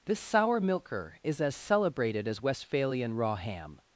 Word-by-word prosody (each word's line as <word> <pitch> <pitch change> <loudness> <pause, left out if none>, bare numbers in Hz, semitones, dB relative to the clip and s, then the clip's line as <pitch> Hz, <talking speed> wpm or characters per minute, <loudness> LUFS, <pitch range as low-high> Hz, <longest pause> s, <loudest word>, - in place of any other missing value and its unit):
This 210 +2 0
sour 225 +2 +4
milker 180 - -2
is 155 0 -2
as 145 -4 +1
celebrated 125 - +1
as 110 -1 -3
Westphalian 135 -2 -1
raw 115 -2 0
ham. 85 - -9
130 Hz, 150 wpm, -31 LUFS, 110-180 Hz, -, sour